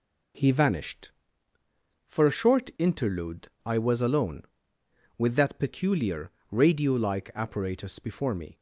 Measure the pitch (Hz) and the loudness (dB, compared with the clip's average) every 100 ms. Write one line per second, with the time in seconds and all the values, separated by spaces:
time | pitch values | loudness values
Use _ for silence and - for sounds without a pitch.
0 | _ _ _ - 135 131 143 82 - - | _ _ _ 0 2 4 2 0 -6 -14
1 | - _ _ _ _ _ _ _ _ _ | -20 _ _ _ _ _ _ _ _ _
2 | _ - 151 - 233 262 254 - 175 180 | _ 2 2 4 4 4 0 -2 -2 0
3 | 113 90 85 85 - _ 117 113 117 117 | -2 -2 -6 -10 -16 _ -4 0 0 0
4 | 120 147 98 71 - _ _ _ _ _ | 0 0 -2 -6 -16 _ _ _ _ _
5 | _ - 120 123 139 - 135 - 190 185 | _ -2 0 2 0 0 -6 -2 -2 0
6 | 110 80 - _ _ 107 156 147 143 127 | -2 -4 -8 _ _ 4 4 4 0 0
7 | 107 98 - 110 113 107 95 92 98 - | 0 -4 -8 -8 -6 -4 -4 -6 -8 -8
8 | 113 - 139 92 78 - | -10 -6 -4 -4 -8 -14